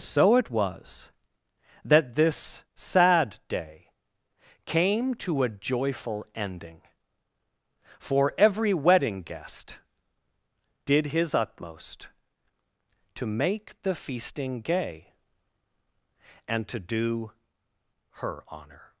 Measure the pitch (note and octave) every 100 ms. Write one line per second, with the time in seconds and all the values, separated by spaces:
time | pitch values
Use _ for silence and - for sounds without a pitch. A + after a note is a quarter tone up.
0 | - C#3+ F3+ B3 - A2+ G2 F2 - -
1 | - _ _ _ _ _ _ - A#2+ D3+
2 | C3 A#2+ D#3+ - - - _ - - F#3
3 | F3+ F3 A#2+ - _ G2 D#2 D#2 _ _
4 | _ _ _ _ _ _ - E3 F#3 G#3+
5 | C4 B3 - C#3+ B2 G#2 - B2 C#3 C3
6 | A#2+ G#2 - - G2+ F2+ E2 E2 _ _
7 | _ _ _ _ _ _ _ _ _ -
8 | - C#3 C#3 - G#3 G3 A3 F3+ D3 F#3
9 | C3+ F#2+ E2+ D#2+ D#2 - - - _ _
10 | _ _ _ _ _ _ _ _ - D3
11 | D3 D#3+ E3 C3+ A2 - E2+ D#2+ - -
12 | - _ _ _ _ _ _ _ _ _
13 | _ - A#2 G#2+ D#3 G#3+ - - F#3+ E3+
14 | - B2 - C#3+ C3 B2+ A2+ F3+ A#2 D#2+
15 | _ _ _ _ _ _ _ _ _ _
16 | _ _ - - - A2+ G#2+ A2+ F2 A2+
17 | A#2 A#2 A2 _ _ _ _ _ _ _
18 | _ - A2+ D2 - D#2 D2 C#2+ - _